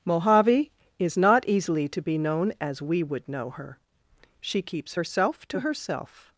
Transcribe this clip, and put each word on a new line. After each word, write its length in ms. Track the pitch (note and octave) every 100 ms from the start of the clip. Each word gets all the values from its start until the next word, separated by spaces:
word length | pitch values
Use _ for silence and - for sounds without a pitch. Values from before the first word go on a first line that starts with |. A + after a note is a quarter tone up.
Mojave 640 | - E3+ G3 G#3+ G#3+ B3+ D4 _ _ _
is 180 | F3 F#3
not 300 | F#3+ A#3+ -
easily 400 | G3+ E3+ D#3 C#3+
to 140 | F3
be 160 | D#3+ D#3
known 360 | D#3 D#3 G3 -
as 220 | D3+ C3+
we 220 | D3 E3+
would 240 | D3+ C3+ -
know 220 | C#3 A#2+
her. 280 | - C#3 C3 _ _ _ _ _ _
She 220 | - G3+
keeps 340 | - E3 -
herself 540 | F3+ E3 - G3+ - -
to 120 | -
herself. 680 | D4 D4+ - C#3 - - _